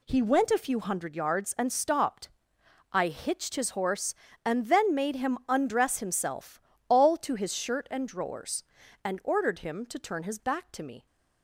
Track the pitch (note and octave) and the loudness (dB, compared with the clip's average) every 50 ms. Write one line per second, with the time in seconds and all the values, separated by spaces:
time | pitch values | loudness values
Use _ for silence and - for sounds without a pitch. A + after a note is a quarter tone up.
0 | _ - - C4 A#3 G#3 C4+ F4 A4 - A4+ F#4 - - C4 A3+ F#3+ F#3 G3 F3+ | _ 0 2 2 4 4 4 4 4 4 2 0 0 -2 -2 -2 -2 -2 -4 -4
1 | E3+ E3 D3 E3 D#3 D3+ E3 F#3+ G3+ - - - B3 B3+ - - - - D4 C#4+ | -4 -6 -6 -2 0 0 0 0 -2 -4 -4 -2 -2 -2 -2 -4 0 0 2 2
2 | A3 B2+ _ - - - _ _ _ _ _ _ _ _ _ _ _ _ - F#3+ | 2 0 _ -8 -20 -20 _ _ _ _ _ _ _ _ _ _ _ _ 0 2
3 | F3+ E3+ D3+ - - C#4+ F#4 _ - - - C#4+ A#3+ - - G3 F#3 F3+ G3+ - | 2 2 -2 -4 -4 -4 -4 _ -6 -6 -4 -4 -4 -4 -2 0 0 0 0 -2
4 | - - - _ - - - _ _ A3+ A#3 B3 A3+ A3 D#4+ G4 A4 G#4 D4+ C#4 | -4 -8 -8 _ -20 -20 -20 _ _ 0 0 0 2 4 4 4 6 4 2 2
5 | C#4 D4 C4+ C4 B3+ C4+ B3 A#3+ _ - B3+ C4+ C#4 A#3+ G#3 A#3+ B3+ C4 - - | 0 -2 -2 -2 -2 -2 -2 -2 _ 0 2 2 2 2 2 2 2 2 0 -4
6 | A3 F#3 E3 - - D3 C3 C3+ - - - - _ _ _ _ _ _ B3 B3 | -4 -4 -2 -2 -2 -4 -6 -6 -12 -16 -20 -20 _ _ _ _ _ _ 6 8
7 | C#4 D#4 E4+ - - - C4+ G3 G3+ F3 - - - - A#3 C#4+ - - B3 C4+ | 8 8 6 2 -2 -6 -2 -2 -2 -4 -4 -6 -4 -4 -4 -4 -4 -6 -6 -6
8 | C4 A3+ - F3+ E3 C3 B2 A2+ - - - - _ _ _ _ - - - _ | -6 -4 -4 -6 -6 -6 -6 -10 -8 -6 -8 -8 _ _ _ _ -20 -20 -20 _
9 | _ G3 F#3+ F#3 - - E4+ G#4 F#4+ B3+ F3 - - E3 D3+ F#3+ A#3+ - - C#4 | _ -6 -6 -4 -2 0 0 2 2 0 -2 -2 -8 -8 -8 -8 -10 -8 -10 -12
10 | - - F#3+ E3 E3 G3 A3 G#3+ _ B3+ C#4+ E4+ - _ - - D#3 C#3 A2+ - | -8 -6 -8 -6 -6 -6 -8 -6 _ -4 -4 -4 -6 _ -14 -12 -12 -12 -14 -16
11 | _ _ _ _ _ _ _ _ | _ _ _ _ _ _ _ _